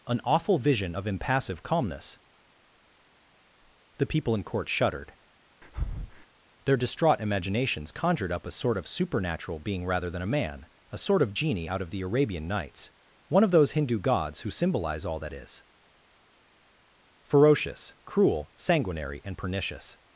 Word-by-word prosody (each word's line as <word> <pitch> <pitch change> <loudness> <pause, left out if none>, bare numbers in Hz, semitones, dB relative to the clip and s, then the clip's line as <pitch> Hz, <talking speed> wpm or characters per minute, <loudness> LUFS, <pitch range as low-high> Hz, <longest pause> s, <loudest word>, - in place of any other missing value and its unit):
An 120 -1 -1
awful 165 +4 +3
vision 115 - +1
of 100 +4 -6
impassive 95 -1 0
calmness! - - -2 1.8
The - - +2
people 155 -7 0
in 100 -5 -2
court - - -4
shuddered. - - 0 1.5
Their 135 0 +4
distraught 150 +6 +3
imaginations 100 - -1
conjured 165 - -1
up 85 - -4
a - - -7
sort 120 -2 +1
of - - -6
supernatural 90 - -1
being 90 +3 -5
rather 90 -1 -1
than 90 - -6
a 90 - -5
man, 80 - -2 0.2
a - - -8
sort 195 -5 +4
of 105 -8 -3
genie 100 - -1
out 95 +3 -3
of 90 - -9
the 100 - -6
Arabian 95 - -1
Nights, 100 -7 -2 0.4
one 190 +7 +6
of 220 - +3
those 160 -5 +7
Hindu 140 -7 +1
gods 90 - 0
who - - -6
symbolize 80 - 0
all 80 -1 -4
that - - -9
is - - -5 1.6
ferocious, 150 0 +5
cruel, 75 - +2
sanguinary 75 -5 +1
and 95 -2 -9
pernicious. 95 +1 -3
100 Hz, 145 wpm, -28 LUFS, 90-145 Hz, 1.8 s, those